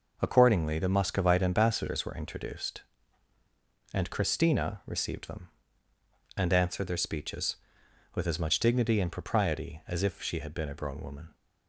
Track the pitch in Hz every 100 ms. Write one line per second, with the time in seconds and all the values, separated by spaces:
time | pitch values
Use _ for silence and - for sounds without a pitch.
0 | _ _ - - 123 95 78 78 92 98
1 | 95 - 90 90 92 90 113 - - -
2 | - - 78 - 58 - - - _ _
3 | _ _ _ _ _ _ _ _ _ 101
4 | 92 - 98 - 165 117 78 101 - -
5 | - 78 - 85 90 _ _ _ _ _
6 | _ _ _ - 90 90 87 - 90 90
7 | - 78 - - - - _ _ _ _
8 | _ - 85 80 80 - 117 123 113 110
9 | 87 - - 110 95 76 73 76 - 87
10 | 98 - - 82 73 78 76 71 71 71
11 | 73 71 76 _ _ _